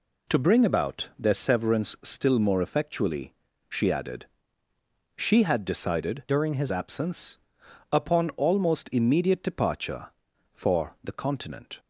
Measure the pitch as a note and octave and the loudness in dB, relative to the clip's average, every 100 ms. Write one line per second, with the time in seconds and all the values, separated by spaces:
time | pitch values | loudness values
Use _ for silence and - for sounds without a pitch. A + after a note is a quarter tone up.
0 | _ _ _ C#3+ C#3 A#3+ A3 G#2 C#2+ - | _ _ _ 2 4 4 4 2 0 -6
1 | - - A2 G2 - A#2+ A2+ A2+ G#2+ - | -14 -2 0 2 2 2 2 0 0 -4
2 | - - C#3 B2 G#2 F#2 F2 - - - | -6 0 2 2 2 2 0 -2 -4 -2
3 | G2 D2+ C2+ _ _ _ _ - G2+ D2 | -2 -2 -8 _ _ _ _ -2 0 0
4 | B1+ A#1+ - _ _ _ _ _ _ _ | -6 -12 -14 _ _ _ _ _ _ _
5 | _ - - A#3 F#3 B2 F#2 F2 F#2+ E2 | _ -8 2 4 4 0 0 -2 0 -2
6 | D#2 C3 - C#3 D#3 C3+ C#3 F#2 - - | -2 -6 -2 -2 0 -2 -2 -4 -4 -4
7 | E3+ E3+ - - _ _ - - _ D3+ | -4 -4 -8 -8 _ _ -20 -20 _ -2
8 | - E3+ E3+ - D3 G3 F3 D#3 - B2 | 2 0 0 0 0 2 0 -2 -2 0
9 | A#2 D3+ F3 F#3 - - G2+ - - C2 | 2 2 2 0 -4 -2 -2 -2 -6 -8
10 | - _ _ _ _ _ G2+ F2 D2 _ | -12 _ _ _ _ _ 0 0 -2 _
11 | - - C#3 C#3 - A#1+ - - | -12 -6 -6 -6 -8 -12 -14 -20